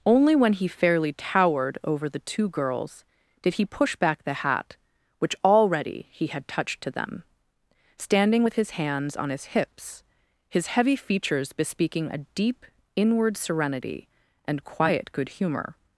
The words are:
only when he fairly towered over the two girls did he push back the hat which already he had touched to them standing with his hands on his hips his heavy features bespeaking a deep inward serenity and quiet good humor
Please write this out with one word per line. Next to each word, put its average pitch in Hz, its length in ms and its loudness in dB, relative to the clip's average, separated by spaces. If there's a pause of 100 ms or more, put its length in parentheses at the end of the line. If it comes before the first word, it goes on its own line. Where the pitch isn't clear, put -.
only 277 300 6
when 240 180 6
he 185 140 -2
fairly 165 460 2
towered 147 720 0
over 151 260 -2
the 151 100 -8
two 214 300 -4
girls 139 560 -4 (360)
did 180 140 0
he 208 100 0
push - 300 -2
back 160 280 0
the 139 100 -6
hat - 440 -4 (420)
which - 240 0
already 196 680 2
he - 180 -4
had 139 200 -8
touched - 340 -6
to - 80 -6
them - 340 -8 (760)
standing 208 440 4
with 226 120 2
his 220 180 -2
hands 143 460 -4
on 143 120 -4
his 135 160 -6
hips - 600 -6 (440)
his 175 180 -2
heavy 247 280 2
features 160 560 -2
bespeaking 156 580 -2
a 156 100 -8 (160)
deep 226 300 -2 (300)
inward 220 400 2
serenity 143 720 -4 (380)
and 151 180 -4
quiet - 480 -2
good 135 160 -4
humor - 480 -6 (240)